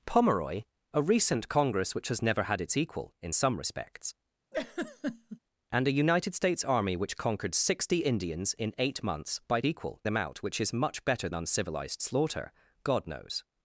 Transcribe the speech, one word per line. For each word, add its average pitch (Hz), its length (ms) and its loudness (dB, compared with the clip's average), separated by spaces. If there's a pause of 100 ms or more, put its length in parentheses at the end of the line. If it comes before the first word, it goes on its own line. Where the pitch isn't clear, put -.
Pomeroy, 101 580 4 (300)
a 147 80 2
recent 156 460 2
Congress 117 480 2
which - 140 -2
has 113 120 0
never 110 220 4
had 95 180 0
its - 140 -2
equal 139 460 -2
(in 85 140 -2
some 127 240 2
respects), - 580 -8 (1600)
and 127 160 2
a 139 80 2
United 170 400 2
States 180 300 0
Army 104 320 2
which 95 200 -2
conquered 104 380 -2
sixty - 440 2
Indians 95 560 0
in 107 240 -4
eight 131 240 -2
months 82 440 -4
by 120 160 2
equal - 400 -2
them 107 140 0
out 80 240 -4
which - 180 -4
is 110 140 0
much 127 300 -2
better 117 300 0
uncivilized 82 680 -2
slaughter, - 500 -2 (300)
God 123 240 0
knows. 58 380 -8 (200)